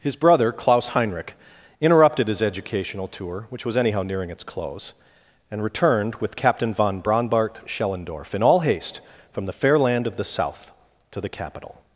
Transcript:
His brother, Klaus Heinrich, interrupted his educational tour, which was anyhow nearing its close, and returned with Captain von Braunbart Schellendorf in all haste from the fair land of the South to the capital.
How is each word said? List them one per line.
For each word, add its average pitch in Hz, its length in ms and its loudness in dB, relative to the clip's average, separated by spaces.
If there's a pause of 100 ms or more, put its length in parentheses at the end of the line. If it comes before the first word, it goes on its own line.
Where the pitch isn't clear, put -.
His 139 140 -4
brother, 151 360 4
Klaus 120 360 2
Heinrich, 101 500 -4 (420)
interrupted 156 480 6
his 107 140 -2
educational 98 640 -4
tour, 92 420 -10
which - 160 -12
was 117 120 0
anyhow 110 240 2
nearing 95 300 -4
its - 120 -14
close, 80 500 -10 (580)
and 107 120 -4
returned 110 520 2
with - 200 -6
Captain 117 380 2
von 98 280 0
Braunbart 110 680 0
Schellendorf 87 680 -6
in 98 80 -2
all 156 200 4
haste 117 380 -2 (320)
from 98 140 -8
the 98 80 -6
fair 143 240 2
land 120 300 0
of 104 100 -6
the 107 60 -6
South - 480 -6 (400)
to 101 100 -8
the 95 80 -6
capital. - 520 -12 (140)